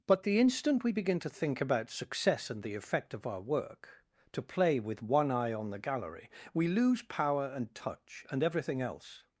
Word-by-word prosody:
But 190 -1 +6
the 205 +2 +4
instant 255 +2 +5
we 240 - +3
begin 195 -5 +1
to - - -5
think 145 -5 -3
about 125 -5 +1
success - - 0
and 105 - -7
the 105 -2 -5
effect 105 - -3
of - - -7
our - - -5
work, - - -5 0.3
to - - -4
play 170 -7 +3
with 110 -1 -7
one 145 +6 +4
eye 120 -2 0
on 110 -1 -5
the 100 0 -7
gallery, 130 +1 -5 0.2
we 165 0 +2
lose 240 +6 +3
power 145 -9 0
and 125 -4 -6
touch - - -9
and 135 -1 -1
everything 160 -5 0
else. 125 -2 -7
145 Hz, 200 wpm, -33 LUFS, 120-190 Hz, 0.3 s, But